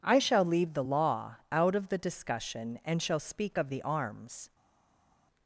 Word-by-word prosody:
I 245 +6 +7
shall 245 -7 +5
leave 170 -1 +1
the 140 - 0
law 130 -5 0
out 170 +5 +4
of 200 -2 -1
the 195 - -1
discussion 120 -9 -5
and 165 +1 -1
shall 160 -2 +1
speak 200 +3 -5
of 155 -5 0
the 135 -1 -5
arms. 125 -6 -5
160 Hz, 165 wpm, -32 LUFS, 130-185 Hz, -, I